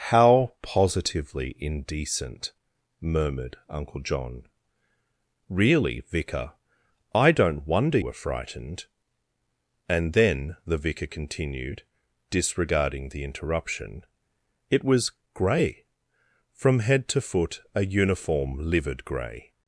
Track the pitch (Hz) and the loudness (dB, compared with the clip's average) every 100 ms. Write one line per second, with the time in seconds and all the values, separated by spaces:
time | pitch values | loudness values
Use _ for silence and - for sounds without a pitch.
0 | - 117 120 127 127 _ - 98 95 92 | 4 6 8 8 4 _ -2 2 4 2
1 | - 80 71 67 64 - 73 76 69 76 | -2 -4 -6 -6 -6 -6 -6 -6 -6 -6
2 | 73 - 64 - - _ _ _ _ _ | -4 -6 -6 -10 -12 _ _ _ _ _
3 | 82 80 76 67 64 - - 73 73 71 | -2 0 0 -2 -8 -12 -12 -10 -8 -8
4 | 65 71 62 62 - _ _ _ _ _ | -4 -4 -4 -12 -18 _ _ _ _ _
5 | _ _ _ _ _ 92 110 127 80 58 | _ _ _ _ _ 2 4 4 2 -4
6 | - 85 - 71 62 _ _ _ _ _ | -4 -4 -2 -6 -6 _ _ _ _ _
7 | _ 110 143 156 92 73 71 87 147 139 | _ 4 4 6 2 2 0 0 2 0
8 | 64 - - 62 - - 62 90 - _ | -2 -6 -6 -6 -8 -12 -12 -12 -16 _
9 | _ _ _ _ _ _ _ _ - 85 | _ _ _ _ _ _ _ _ -2 0
10 | 80 92 113 69 71 - - 80 78 - | 2 4 4 2 -6 -10 -4 -2 -2 -6
11 | 78 - 73 - 76 65 64 - _ _ | -8 -8 -10 -6 -6 -6 -8 -12 _ _
12 | _ _ _ 92 - - 82 80 71 67 | _ _ _ -2 0 -2 0 2 0 -2
13 | 67 76 69 - 78 80 - - 50 50 | -10 -8 -8 -8 -4 -4 -4 -10 -10 -14
14 | - _ _ _ _ _ _ 139 131 127 | -18 _ _ _ _ _ _ 0 4 2
15 | - _ _ - 95 147 139 - _ _ | 2 _ _ -2 0 2 0 -4 _ _
16 | _ _ _ _ _ _ 135 127 110 135 | _ _ _ _ _ _ 2 2 4 2
17 | 127 139 - 92 82 - _ 101 98 98 | 2 -4 0 0 0 -4 _ -2 0 2
18 | 98 92 - 76 69 67 80 85 71 64 | 4 2 0 0 0 -4 0 0 0 -8
19 | - 65 60 57 - _ | -6 -6 -6 -12 -18 _